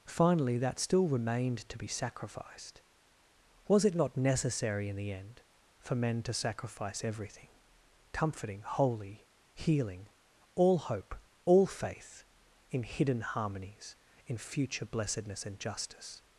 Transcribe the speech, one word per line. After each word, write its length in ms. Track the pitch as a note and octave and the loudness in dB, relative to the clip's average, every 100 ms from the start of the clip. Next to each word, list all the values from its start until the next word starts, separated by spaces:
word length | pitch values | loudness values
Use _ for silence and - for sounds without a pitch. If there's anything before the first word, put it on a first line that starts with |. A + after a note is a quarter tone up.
Finally, 520 | - - E3+ F3 B2+ A#2+ | -10 4 6 6 4 2
that 220 | B2+ - | 0 -2
still 300 | - F#3 F3+ | 2 4 4
remained 600 | C3 A#2 A#2+ B2+ A#2 - | 2 0 0 0 -2 -8
to 80 | A2+ | -10
be 100 | G#2+ | -8
sacrificed? 920 | - A#2+ - G#2+ - - - - - _ _ _ _ _ _ _ _ - | -4 -6 -6 -10 -10 -12 -16 -18 -20 _ _ _ _ _ _ _ _ 4
Was 180 | G3+ G3+ | 6 6
it 80 | |
not 240 | E3+ C3+ C3+ | 4 2 4
necessary 680 | C3 C3 C3 - A#2 G#2 G2+ | 4 4 0 0 0 0 -2
in 80 | G2+ | -4
the 160 | G2+ | -6
end 300 | F#2+ G2+ A#2+ _ _ _ _ | -6 -10 -18 _ _ _ _
for 180 | - B2 | -4 0
men 260 | A#2+ A#2 | 2 0
to 100 | A2 | -2
sacrifice 720 | A2+ A#2+ - A2 - G2+ - | -2 -2 -4 -10 -6 -6 -4
everything 440 | A#2 A2 G2 - - - _ _ _ _ _ | -4 -4 -10 -12 -20 -20 _ _ _ _ _
comforting, 500 | - D#3+ - G#2+ G2+ | -2 -2 -2 -8 -8
holy, 640 | - - C3+ A2+ G2 G#2 _ _ _ | -6 0 2 0 -8 -16 _ _ _
healing, 540 | - - D3+ A2 F2+ G2+ _ _ _ _ - | -4 0 2 0 -6 -16 _ _ _ _ 4
all 220 | F3+ F3 | 6 6
hope, 380 | - G#2+ - - _ _ - | 0 -6 -6 -12 _ _ 6
all 200 | F#3 F#3+ | 8 8
faith 580 | - E2+ - - - - _ _ _ _ | 0 -8 -8 -16 -20 -20 _ _ _ _
in 140 | C3 | -4
hidden 380 | A2+ - C#3 A#2+ | -4 0 2 2
harmonies, 760 | G#2+ A#2+ G#2+ G2 F#2+ G#2 - - _ - - | -2 -4 -4 -4 -10 -14 -18 -20 _ -20 -8
in 100 | A2+ | -8
future 500 | - - C3 - A2 | -4 -4 -4 -4 -4
blessedness 600 | A2+ G#2+ - G#2 F#2+ G#2 | -4 -2 -4 -6 -8 -10
and 140 | G2 | -8
justice? 600 | A2+ G2+ - - - - _ | -8 -6 -10 -12 -16 -16 _